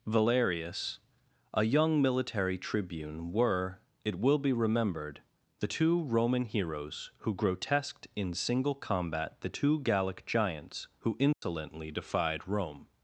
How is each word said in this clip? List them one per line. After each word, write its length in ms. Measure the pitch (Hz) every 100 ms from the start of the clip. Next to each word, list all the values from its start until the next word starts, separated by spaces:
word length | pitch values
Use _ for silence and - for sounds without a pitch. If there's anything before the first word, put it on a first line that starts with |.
| -
Valerius, 880 | 110 110 123 113 85 82 87 - - _ _ _ _ _
a 100 | -
young 380 | 110 143 160 156
military 560 | 135 127 123 107 92 92
tribune, 760 | - 107 87 82 76 80 85
were, 460 | 101 120 92 92 92 _ _
it 160 | 107 87
will 200 | 120 147
be 140 | 139
remembered, 680 | 120 110 113 110 80 76 73 _ _ _ _
the 80 | 104
two 360 | - 160 175
Roman 420 | 151 113 117 127 120
heroes 640 | 110 87 76 73 - - _
who 140 | -
grotesqued 760 | 95 104 92 - 143 139 - - -
in 160 | 92
single 440 | 87 - 123 135 139
combat 680 | - 95 85 80 78 -
the 80 | -
two 300 | - 143 151
Gallic 440 | 123 101 95 95
giants 640 | - 117 101 78 80 - - _
who 180 | 117 107
insolently 720 | 139 151 95 82 76 78 78
defied 560 | 80 - 95 80 80 -
Rome. 400 | 104 85 73 - _